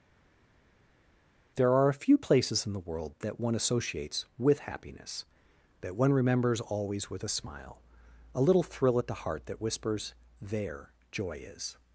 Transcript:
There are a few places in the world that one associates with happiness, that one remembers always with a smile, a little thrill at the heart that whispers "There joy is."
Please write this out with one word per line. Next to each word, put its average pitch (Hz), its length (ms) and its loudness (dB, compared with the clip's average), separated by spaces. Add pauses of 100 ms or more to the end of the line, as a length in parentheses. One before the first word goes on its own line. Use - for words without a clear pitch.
(1600)
There 127 160 6
are 135 160 6
a 139 60 2
few 277 240 4
places 120 480 2
in 101 60 -4
the 98 80 -4
world 80 400 -6
that 104 180 -4
one 117 160 0
associates 104 720 -2 (120)
with 139 340 2
happiness, - 580 -12 (560)
that 92 140 -8
one 135 180 4
remembers 123 480 2
always 101 480 -4
with 95 120 -8
a 107 60 -6
smile, - 540 -10 (520)
a 127 60 -2
little 175 220 6
thrill 127 360 2
at 123 120 0
the - 180 -8
heart 80 200 -4
that - 140 -8
whispers 110 540 -4 (260)
"There 98 520 -6 (180)
joy 80 320 -6
is." - 340 -12 (180)